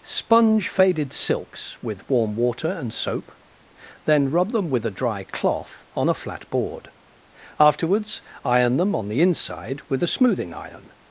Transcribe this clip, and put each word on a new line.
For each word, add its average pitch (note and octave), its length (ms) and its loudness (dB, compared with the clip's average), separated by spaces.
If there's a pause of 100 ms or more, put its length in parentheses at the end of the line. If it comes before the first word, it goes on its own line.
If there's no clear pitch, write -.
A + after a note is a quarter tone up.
Sponge A3 640 2
faded D#3 460 2
silks - 720 -4
with G#2+ 260 -6
warm A2+ 260 2
water A#2+ 340 0
and D#3+ 220 -4
soap, - 400 -4 (720)
then C#3+ 260 4
rub F3+ 200 2
them G#3 160 0
with B2+ 160 0
a G#2 140 -4
dry G#2+ 260 -2
cloth - 680 -4
on C3+ 160 2
a E3+ 80 2
flat - 320 -10
board; F2+ 400 -4 (720)
afterwards D#3+ 600 2 (240)
iron B2 340 4
them F#3 180 0
on G#2 140 -4
the A2+ 120 0
inside A#2+ 680 -2
with C3+ 120 0
a E3+ 60 0
smoothing B2 480 0
iron. E2 360 -14 (180)